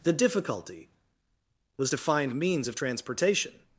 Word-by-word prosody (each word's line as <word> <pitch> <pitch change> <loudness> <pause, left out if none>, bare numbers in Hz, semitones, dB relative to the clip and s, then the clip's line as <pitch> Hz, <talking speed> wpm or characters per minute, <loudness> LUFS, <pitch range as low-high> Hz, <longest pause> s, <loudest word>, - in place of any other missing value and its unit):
The 170 - +4
difficulty 240 -2 -1 0.9
was 135 -1 +1
to - - +2
find 150 -5 +1
means 160 -4 0
of 120 - -7
transportation. 135 - 0
150 Hz, 125 wpm, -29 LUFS, 130-180 Hz, 0.9 s, The